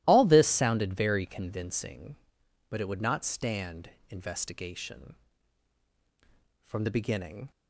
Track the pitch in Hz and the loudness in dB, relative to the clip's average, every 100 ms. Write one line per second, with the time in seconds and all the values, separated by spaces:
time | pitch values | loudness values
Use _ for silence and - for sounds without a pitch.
0 | - 220 220 156 - - 123 113 98 95 | 8 8 10 8 8 2 2 2 -2 0
1 | 107 104 92 - 90 92 90 - 87 - | 0 0 -2 -8 -8 -8 -6 -8 -8 -12
2 | - 143 _ _ _ _ _ 107 98 95 | -16 -18 _ _ _ _ _ -6 -6 -2
3 | 113 151 - - 120 104 92 82 85 - | -2 -2 -4 -6 -4 -4 -6 -10 -14 -20
4 | _ 95 90 87 - - 90 90 - - | _ -12 -8 -8 -10 -8 -10 -10 -12 -14
5 | 67 - _ _ _ _ _ _ _ _ | -18 -20 _ _ _ _ _ _ _ _
6 | _ _ _ _ _ _ _ 110 104 113 | _ _ _ _ _ _ _ -4 -2 -2
7 | 110 104 85 101 131 _ | -2 -4 -6 -12 -16 _